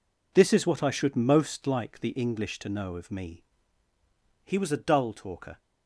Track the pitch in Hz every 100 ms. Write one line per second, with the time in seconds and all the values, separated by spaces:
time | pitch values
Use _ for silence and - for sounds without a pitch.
0 | _ _ _ - - 214 - 147 143 -
1 | 139 127 117 151 147 - 139 127 107 -
2 | 113 131 120 110 104 - 110 104 95 87
3 | - 98 87 87 _ _ _ _ _ _
4 | _ _ _ _ _ 196 185 143 - 143
5 | 120 104 101 85 - 80 _ _